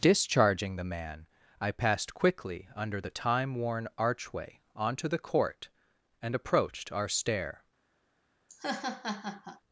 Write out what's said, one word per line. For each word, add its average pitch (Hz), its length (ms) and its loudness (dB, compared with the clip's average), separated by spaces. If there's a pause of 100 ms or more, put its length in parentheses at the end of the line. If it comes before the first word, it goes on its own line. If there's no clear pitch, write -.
Discharging 104 760 6
the 90 120 -4
man, 80 380 -8 (320)
I 101 100 0
passed 107 460 0
quickly 92 600 0
under 104 240 -2
the 95 120 -6
time 127 460 0
worn 113 420 -2
archway - 640 -4 (120)
onto 123 360 -2
the 165 80 0
court - 500 0 (540)
and 117 120 -4
approached - 560 0
our 101 200 -2
stair. 92 560 -2 (2000)